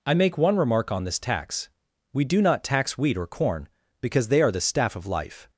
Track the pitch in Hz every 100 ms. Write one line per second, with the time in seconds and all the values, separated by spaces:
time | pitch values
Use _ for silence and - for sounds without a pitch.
0 | - 160 190 151 170 202 135 113 113 95
1 | 92 - - 98 69 - - _ _ _
2 | _ 131 139 190 196 135 - 135 135 -
3 | 147 92 85 - 135 82 71 _ _ _
4 | 123 139 110 143 139 92 - - 113 98
5 | 95 85 76 - -